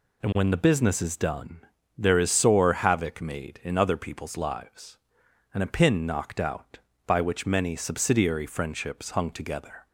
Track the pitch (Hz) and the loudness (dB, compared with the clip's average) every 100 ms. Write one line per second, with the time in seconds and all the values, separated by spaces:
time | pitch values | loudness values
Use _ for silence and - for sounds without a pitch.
0 | _ _ 104 98 98 90 - 139 120 - | _ _ -2 2 2 4 4 4 2 2
1 | 85 - 87 71 62 85 _ _ _ - | -4 -2 -4 -4 -10 -18 _ _ _ -2
2 | 104 90 87 - 123 104 90 87 101 85 | 4 4 4 4 4 6 4 4 2 2
3 | 82 - 82 71 69 - 87 90 98 80 | -2 -8 -8 -8 -12 -12 -2 2 2 0
4 | - 71 73 - 76 62 62 - - - | -6 -12 -12 -6 -6 -6 -12 -20 -20 -20
5 | _ _ _ _ _ 98 92 - 165 95 | _ _ _ _ _ -6 -6 2 2 2
6 | 82 73 - - 78 - _ - _ _ | -2 -4 -6 -6 -6 -6 _ -20 _ _
7 | - 87 85 - 98 95 87 80 - 82 | -2 0 0 -4 0 0 0 -6 -8 -4
8 | - 117 90 80 76 - 80 76 78 - | 2 4 4 0 -6 -4 -4 -6 -8 -10
9 | - - 85 - 76 73 - - _ | -6 -4 -4 -6 -8 -8 -10 -20 _